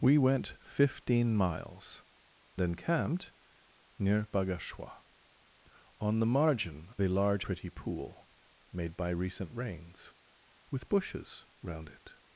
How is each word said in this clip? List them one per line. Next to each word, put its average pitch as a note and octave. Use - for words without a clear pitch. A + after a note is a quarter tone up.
We C#3
went C3
fifteen A#2+
miles F2+
encamped A2
near G#2
Bagashwa F#2
on A2
the A2+
margin A#2
a G2
large G2+
pretty F#2
pool -
made E2+
by F2
recent F2+
rains, F2
with -
bushes -
round D#2+
it. -